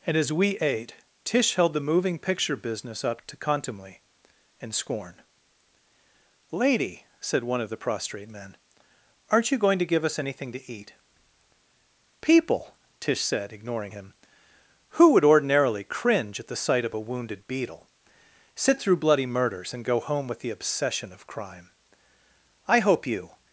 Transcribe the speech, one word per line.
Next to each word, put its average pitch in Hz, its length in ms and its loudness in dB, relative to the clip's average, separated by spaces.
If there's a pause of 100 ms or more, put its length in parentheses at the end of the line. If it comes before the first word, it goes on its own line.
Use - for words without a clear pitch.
And 160 120 0
as 151 160 0
we 196 280 0
ate, 123 340 -2 (300)
Tish - 320 0
held 170 160 4
the 147 80 -2
moving 170 380 0
picture 180 380 -2
business 113 480 -8
up 117 220 -4
to - 100 -16
contumely 110 640 -4 (600)
and 113 120 -10
scorn. 95 500 -8 (1300)
"Lady," 180 520 -2 (140)
said 131 240 -2
one 123 180 -2
of 107 80 -4
the 110 80 -6
prostrate 104 520 -6
men, 101 280 -16 (720)
"aren't 226 220 2
you 262 80 0
going 196 200 4
to 175 80 0
give 156 180 2
us 156 140 -2
anything 135 340 -8
to 127 200 -12
eat?" 104 220 -14 (1300)
"People," 320 560 4 (240)
Tish 135 200 -2
said, 104 320 -4
ignoring 107 400 -8
him, 98 240 -16 (760)
"who 320 240 8
would 170 100 8
ordinarily 139 640 6
cringe 123 560 -2
at - 80 -14
the 117 80 -8
sight 127 260 0
of 113 100 -4
a 110 120 -6
wounded 113 420 -8
beetle 127 400 -8 (680)
sit - 260 2
through 185 180 4
bloody 143 280 4
murders 120 480 -2
and 120 120 -10
go 123 160 2
home 143 260 -4
with 120 120 -6
the 117 100 -6
obsession 107 640 -6
of - 140 -20
crime." 92 440 -14 (960)
"I 233 140 4
hope 185 260 2
you 98 300 -4 (160)